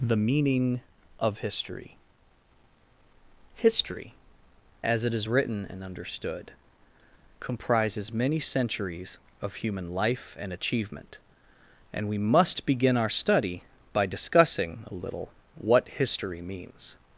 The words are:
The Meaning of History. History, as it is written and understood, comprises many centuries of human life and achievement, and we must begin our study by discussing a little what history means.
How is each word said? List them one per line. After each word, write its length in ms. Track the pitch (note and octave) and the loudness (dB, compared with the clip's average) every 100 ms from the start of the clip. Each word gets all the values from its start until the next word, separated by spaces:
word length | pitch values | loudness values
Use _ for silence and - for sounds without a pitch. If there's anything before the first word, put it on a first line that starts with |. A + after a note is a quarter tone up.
The 140 | A#2+ A2+ | 2 2
Meaning 600 | G#2+ D3 C#3+ C3 B2+ B2 - _ _ - | 2 2 2 2 0 -2 -8 _ _ -2
of 200 | A2+ G#2 | -2 -2
History. 600 | G#2 - - G2 - - _ _ _ _ _ _ _ _ _ _ _ _ - - - | -6 -6 -8 -10 -14 -20 _ _ _ _ _ _ _ _ _ _ _ _ -20 -20 -20
History, 640 | - A#3 - - F#2 - - - - - _ _ _ | 2 4 4 -2 -8 -12 -18 -20 -20 -20 _ _ _
as 220 | A#2 A#2 | 0 0
it 80 | A#2 | 0
is 160 | A#2 G#2+ | -2 2
written 400 | B2+ B2 G#2 F#2 | 0 0 -4 -6
and 140 | F#2+ | -10
understood, 680 | F#2+ F2+ F2 - F2+ F2 - - _ _ - _ - - - - | -10 -10 -10 -6 -6 -6 -10 -20 _ _ -20 _ -20 -20 -20 -12
comprises 720 | - B2 - A#2 A2 A2 G#2 | -8 -6 2 2 2 -2 -4
many 260 | A#2 C3 D#3+ | 0 0 0
centuries 800 | - - A#2+ - F#2+ E2+ F#2+ - _ _ | 0 0 0 -2 -4 -4 -8 -12 _ _
of 140 | G2+ | -8
human 380 | - A2 G2 F2 | -4 -4 -4 -4
life 440 | F#2 G#2+ B2+ - - | 0 0 0 -6 -10
and 120 | F#2+ | -8
achievement, 680 | F2+ - A#2+ G2+ D2+ - - _ _ _ _ - - - | -6 -2 -2 -2 -8 -14 -20 _ _ _ _ -20 -20 -10
and 140 | - G#2 | -6 -4
we 100 | G#2 | 0
must 480 | G#2 D3 F3 - | 4 4 4 0
begin 300 | - B2+ B2+ | 0 4 4
our 140 | B2 A2 | 4 2
study 520 | - - G3 F#2+ F2 - _ - | 2 4 2 2 -6 -14 _ -4
by 140 | G#2+ | 0
discussing 720 | G2 F#2+ - E3+ E3 - E2+ A2 G#2+ | 0 0 4 6 6 4 -2 -4 -10
a 60 | |
little 380 | F#2 F#2 F#2 F2 - _ - | -8 -6 -8 -10 -14 _ -6
what 260 | G#2 B2 - - | 4 4 4 -2
history 440 | C3 - G2 E2+ | 0 0 -4 -6
means. 540 | F2 F#2+ - - - - _ | -8 -10 -12 -12 -12 -12 _